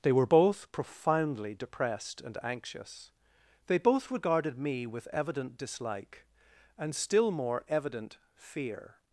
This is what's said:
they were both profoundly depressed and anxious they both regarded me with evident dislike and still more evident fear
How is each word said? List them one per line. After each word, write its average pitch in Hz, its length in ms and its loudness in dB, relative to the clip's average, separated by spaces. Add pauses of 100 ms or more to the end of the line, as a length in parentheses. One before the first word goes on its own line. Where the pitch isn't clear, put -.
they 143 80 4
were 127 160 4
both 175 460 6
profoundly 143 840 -2
depressed - 640 -6
and 120 200 -10
anxious - 680 -10 (560)
they 180 120 2
both 254 340 4
regarded 165 440 0
me 131 300 -4
with 113 220 -8
evident 135 480 -4
dislike 110 680 -10 (520)
and 156 180 -6
still 220 380 2
more 123 340 -2
evident 135 500 -4 (160)
fear - 640 -10 (180)